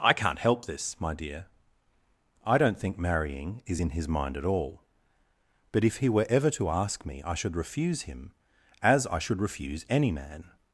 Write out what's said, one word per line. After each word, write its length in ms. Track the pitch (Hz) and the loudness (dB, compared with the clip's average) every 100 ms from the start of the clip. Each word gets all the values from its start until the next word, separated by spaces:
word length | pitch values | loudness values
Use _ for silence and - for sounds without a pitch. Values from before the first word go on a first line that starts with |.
"I 100 | 117 | 6
can't 260 | - 104 71 | 4 2 2
help 260 | 113 120 | 2 2
this, 340 | - 73 - - | -2 -8 -10 -4
my 140 | 82 | -4
dear! 320 | 76 76 73 90 _ _ _ _ _ _ _ _ _ | -4 -8 -10 -14 _ _ _ _ _ _ _ _ _
I 140 | 110 135 | 2 4
don't 220 | 139 101 | 4 2
think 180 | 98 98 | -4 -2
marrying 640 | 87 82 76 69 78 110 - | 0 0 -2 -6 -8 -10 -6
is 140 | 85 | -2
in 100 | 82 | 0
his 180 | 78 78 | -2 -2
mind 300 | 76 69 69 | -2 -2 -4
at 80 | 80 | -2
all; 360 | 95 69 82 _ _ _ _ _ _ _ _ _ | 0 -2 -10 _ _ _ _ _ _ _ _ _
but 100 | 110 | 2
if 140 | 110 - | 2 2
he 100 | 131 | 2
were 180 | 107 110 | 4 4
ever 200 | 127 147 | 4 2
to 180 | - 90 | 0 0
ask 360 | 85 101 - 76 | 0 -2 -4 -10
me 160 | 69 | -8
I 100 | 78 | -6
should 220 | 85 98 85 | -4 -2 -4
refuse 480 | 80 - 170 160 | -4 -4 -2 -4
him, 280 | - 64 76 _ _ _ _ _ | -8 -14 -16 _ _ _ _ _
as 240 | 104 139 120 | 4 4 4
I 120 | 82 | -4
should 220 | - 98 | -2 0
refuse 440 | 101 - 69 76 - | 0 -4 -6 -8 0
any 200 | 131 139 | 2 2
man." 360 | 76 69 78 80 _ _ | 0 -8 -14 -18 _ _